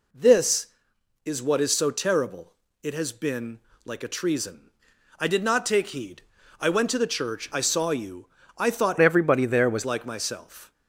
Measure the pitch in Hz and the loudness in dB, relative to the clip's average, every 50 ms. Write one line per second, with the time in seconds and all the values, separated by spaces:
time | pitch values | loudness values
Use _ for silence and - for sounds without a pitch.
0 | _ _ _ 127 147 233 240 185 143 - - - - _ _ _ _ _ _ _ | _ _ _ 4 8 8 8 8 6 0 -2 -2 -4 _ _ _ _ _ _ _
1 | _ _ _ _ _ 151 151 127 123 139 147 139 147 139 - - 160 147 139 - | _ _ _ _ _ -8 -8 -4 0 0 2 2 2 0 0 0 0 -2 -2 -2
2 | - 196 190 160 127 101 92 87 82 - _ _ _ _ _ _ - 147 139 160 | -2 0 0 0 0 -2 -8 -16 -18 -20 _ _ _ _ _ _ -10 -8 -6 -6
3 | 160 131 117 - 156 147 131 120 117 117 113 113 _ _ _ _ _ 120 120 - | -8 -8 -8 -6 -6 -6 -4 -6 -8 -10 -14 -16 _ _ _ _ _ -12 -12 -10
4 | 131 117 - - - 175 156 127 104 98 90 76 _ _ _ _ _ _ _ _ | -10 -10 -10 -4 -2 -2 -2 -2 -4 -8 -12 -20 _ _ _ _ _ _ _ _
5 | _ _ - _ 156 165 185 196 196 226 233 247 240 - 214 202 190 - - 139 | _ _ -8 _ -2 0 0 0 0 0 -2 0 0 0 0 0 0 -2 -10 -10
6 | 113 95 90 - - _ _ _ _ - - _ 151 160 170 214 240 226 - 247 | -12 -12 -14 -20 -20 _ _ _ _ -20 -12 _ -2 0 2 2 0 0 0 -2
7 | 240 - - - 135 117 110 - - - - 139 131 - - 170 160 170 156 127 | -2 -2 -2 -4 -4 -6 -6 -8 -10 -6 -6 -2 -2 0 0 0 0 0 -2 -4
8 | 107 95 92 90 - _ _ _ - - _ - 196 240 233 - 233 190 180 151 | -4 -8 -12 -14 -18 _ _ _ -20 -20 _ -2 -2 -2 0 0 0 0 4 6
9 | 160 160 160 175 165 156 135 127 131 117 127 120 123 123 110 110 104 127 120 117 | 4 6 6 4 4 4 2 2 2 2 4 2 4 2 2 -2 -2 -2 -4 -4
10 | - 127 113 104 - - 117 90 - - - - - - _ _ _ | -6 -8 -8 -6 -6 -8 -8 -10 -14 -20 -20 -20 -20 -20 _ _ _